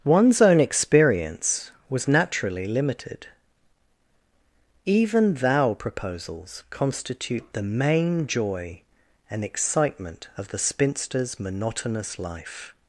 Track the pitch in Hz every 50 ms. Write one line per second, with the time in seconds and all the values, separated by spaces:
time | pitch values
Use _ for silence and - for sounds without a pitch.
0 | _ 143 160 185 226 254 233 - 226 196 175 160 139 - - - - - - 151
1 | 156 143 104 87 80 78 85 - - - - - - - _ _ _ _ 131 127
2 | - 139 139 156 180 - - - - 98 90 90 92 98 110 127 143 143 123 -
3 | - - - _ - - - _ _ _ _ _ _ _ _ _ _ _ _ _
4 | _ _ _ _ _ _ _ _ _ _ _ _ _ _ _ _ _ 190 196 220
5 | 226 214 220 226 220 208 170 123 127 127 135 147 139 120 104 - - 113 - -
6 | - 95 87 85 - - 85 80 85 - - - - _ - - 139 139 123 -
7 | - - 127 _ - - 123 113 - _ - 110 98 101 107 120 135 147 160 165
8 | 165 175 175 170 156 131 - 123 110 101 95 90 87 87 90 - _ _ _ _
9 | _ _ _ _ _ _ 104 110 104 98 - - - - - 165 151 135 - -
10 | 95 85 82 - - - _ - 98 - - 101 - - - - 143 139 143 -
11 | - - - 131 127 120 - - 101 95 95 98 107 113 110 - - 120 110 110
12 | 101 - - - 92 87 85 82 - - - - - - _ _ _